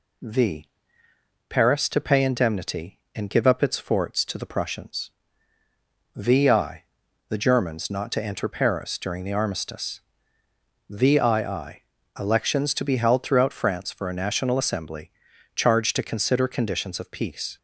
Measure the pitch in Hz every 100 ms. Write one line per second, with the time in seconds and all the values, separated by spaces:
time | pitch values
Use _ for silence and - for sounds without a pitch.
0 | _ _ 113 117 113 78 - _ _ _
1 | _ _ _ _ _ - 120 135 - 147
2 | - 135 135 127 120 101 - 85 87 _
3 | _ - 104 120 127 127 135 - - 104
4 | 85 - - 101 - - 87 - - -
5 | - _ _ _ _ _ _ _ _ _
6 | _ 131 107 131 139 110 76 82 _ _
7 | _ _ _ 107 127 127 87 78 - 98
8 | 110 - 107 101 110 - 127 90 - -
9 | 95 87 95 101 107 95 - 110 - -
10 | _ _ _ _ _ _ _ _ _ 104
11 | 131 147 120 110 104 92 73 - _ _
12 | _ - 101 113 - 139 143 - 143 127
13 | 117 127 - 131 131 - 104 90 - -
14 | 92 90 95 - 127 131 - 87 78 78
15 | - _ _ _ _ - 123 113 110 -
16 | - 110 - 123 127 - 107 90 95 -
17 | 92 - 95 - - -